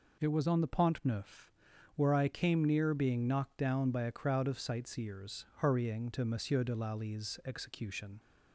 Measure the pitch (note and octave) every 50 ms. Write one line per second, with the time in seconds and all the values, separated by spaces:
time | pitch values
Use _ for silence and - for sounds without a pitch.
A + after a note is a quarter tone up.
0 | _ _ _ _ D3+ D3+ D3+ D#3 C3+ E3 E3+ E3+ E3 - - - F3 E3 E3 -
1 | - C3 A2+ G2+ F#2+ - - - - _ _ _ _ - - - - - _ -
2 | C#3+ C#3 C#3+ C#3+ C#3+ C#3+ - - - F3 E3+ E3 D#3 D3+ D3+ D3+ D#3 D#3 D3+ C#3
3 | C#3 C3 B2 A#2+ A#2+ B2 C3+ C#3 C3+ - _ - C#3 C3 C3 C3+ C3+ C3 A#2+ B2
4 | A#2 A#2 - - - C#3+ C3+ C3+ C3 C#3 C3 - - - A#2+ A#2 B2 - - B2
5 | A2+ G#2 G2 F#2+ G2 G2 - - - _ _ - - D3 C3 B2 A#2+ A#2 A2 A2+
6 | A#2 A#2+ - - B2 A2+ A#2 A2 - - C#3+ C3 B2 A#2 A#2+ A2 A2+ A2 A2 G#2+
7 | A2 G#2+ G#2+ G#2+ G#2+ - - - - C3 B2 - - - - - A#2 G#2 F#2+ -
8 | G#2+ G2 G2 A2 _ _ _ _ _ _